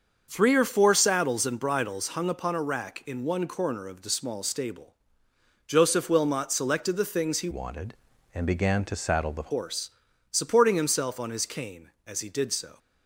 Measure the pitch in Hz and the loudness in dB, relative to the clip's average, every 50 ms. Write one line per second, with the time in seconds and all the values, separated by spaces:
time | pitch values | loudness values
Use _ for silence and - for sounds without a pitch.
0 | _ _ _ _ _ _ - - 202 247 277 269 240 - - 202 202 202 196 - | _ _ _ _ _ _ 0 4 4 6 6 4 2 2 4 4 6 6 6 6
1 | - 208 190 180 170 135 120 113 - 131 120 113 135 139 139 135 123 104 98 98 | 4 4 4 2 2 0 0 0 0 -2 -2 -2 -2 0 0 0 0 -2 -4 -6
2 | - - - 160 170 180 175 180 - 175 170 165 151 143 143 123 104 95 - - | -8 -6 -4 -2 -2 -2 -2 -2 -4 -4 -2 -2 -2 -2 -4 -4 -6 -8 -12 -14
3 | - - 131 123 123 151 180 180 180 156 - - 185 156 123 104 95 95 92 90 | -12 -10 -8 -4 -4 -2 -2 -2 -2 -4 -4 -4 -2 -2 -2 -4 -8 -12 -14 -12
4 | 95 104 - - - 127 110 101 95 - - - 131 117 90 - - - _ _ | -6 -4 -4 -4 -4 -6 -8 -6 -6 -4 -4 -4 -6 -6 -8 -10 -16 -20 _ _
5 | _ _ _ _ _ _ _ _ _ _ _ _ _ - 143 156 170 165 - 180 | _ _ _ _ _ _ _ _ _ _ _ _ _ 2 6 6 6 6 4 0
6 | - - 165 160 151 147 143 135 139 - - - 139 127 147 165 - 190 180 190 | 2 4 4 4 4 4 0 -2 -2 -2 -2 -2 0 0 0 0 0 -2 0 0
7 | 202 - - 175 160 156 151 - - 175 165 131 - 62 67 78 90 113 - _ | -2 -2 0 -2 -2 0 -2 -2 -4 -4 -6 -6 -8 -8 -8 -8 -10 -10 -12 _
8 | _ _ _ _ _ _ _ 87 87 82 90 85 98 95 98 101 98 - 98 - | _ _ _ _ _ _ _ -2 0 0 0 2 2 2 2 2 0 -2 -6 -4
9 | - - 82 80 78 78 76 - - - 147 123 92 82 - - - - _ _ | 0 2 2 2 2 -2 -4 -6 -4 -2 -4 -4 -4 -4 -8 -8 -8 -10 _ _
10 | _ _ _ _ _ _ - - 151 - - 233 233 226 202 165 151 147 - - | _ _ _ _ _ _ -4 -4 -2 4 6 6 6 6 4 2 0 0 0 0
11 | 139 127 120 - 120 117 113 110 - - - 160 127 104 90 82 80 - _ _ | -2 -4 -4 -6 -8 -6 -4 -6 -6 -6 -6 -10 -10 -10 -12 -16 -20 -20 _ _
12 | _ 107 101 - 107 104 90 135 135 117 - - - 76 73 _ _ _ _ _ | _ -10 -10 -8 -8 -6 -4 -4 -2 -2 -4 -6 -6 -12 -20 _ _ _ _ _
13 | _ | _